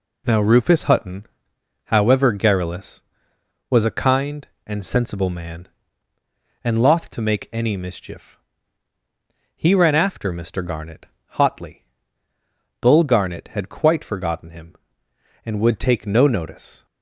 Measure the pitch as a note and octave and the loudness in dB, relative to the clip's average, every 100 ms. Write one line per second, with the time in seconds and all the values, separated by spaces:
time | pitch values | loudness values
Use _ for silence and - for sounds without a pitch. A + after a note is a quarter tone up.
0 | _ _ - A2+ G#2 A#2+ - E3+ - B2+ | _ _ -2 0 4 4 4 0 2 0
1 | F#2+ F#2 - _ _ _ _ _ _ A2 | 0 -12 -16 _ _ _ _ _ _ 2
2 | G#2+ C3 C3 G2+ A2 F#2+ E2+ F2 - - | 4 4 2 2 2 2 -2 -6 -12 -20
3 | _ _ _ _ _ _ _ B2 G#2+ - | _ _ _ _ _ _ _ 0 0 -2
4 | C3+ C3 C#3+ D3 - _ - G#2 G2 B2+ | 0 0 -2 -10 -14 _ -8 -8 -2 -2
5 | A#2+ G2 F#2+ F2 E2 E2+ F2 _ _ _ | -2 -4 -4 -4 -8 -12 -16 _ _ _
6 | _ _ _ _ _ _ A#2+ A2+ B2+ E3+ | _ _ _ _ _ _ -2 2 2 2
7 | - - G#2+ G#2 - A2+ A2+ G2+ F2+ - | -2 -6 -2 -2 -4 -6 -4 -4 -8 -10
8 | - - - _ _ _ _ _ _ _ | -14 -16 -18 _ _ _ _ _ _ _
9 | _ _ _ _ _ _ E3 F#3+ E3 D3 | _ _ _ _ _ _ 2 4 4 2
10 | F#3+ - G2 F2 E2 - F2+ D#2 D#2+ E2+ | -2 -4 -6 -6 -6 -6 -6 -8 -8 -14
11 | _ _ _ - C#3 - E2+ - _ _ | _ _ _ 0 0 0 -16 -16 _ _
12 | _ _ _ _ _ _ _ _ A#2+ D#3 | _ _ _ _ _ _ _ _ 4 4
13 | D3 A2+ F#2 F2 - G#2+ F#2+ - D3+ E3 | 4 2 0 -6 -8 -8 -8 0 0 0
14 | - F#2 F2 D#2+ E2+ E2 E2 _ _ _ | -6 -4 -4 -4 -8 -18 -20 _ _ _
15 | _ _ _ _ A#2 G#2+ A2+ A2+ - B2 | _ _ _ _ -6 0 0 0 -2 -2
16 | G#2 G#2 C#3+ G#2 D#2+ - - - _ _ | 0 2 2 0 -4 -12 -20 -20 _ _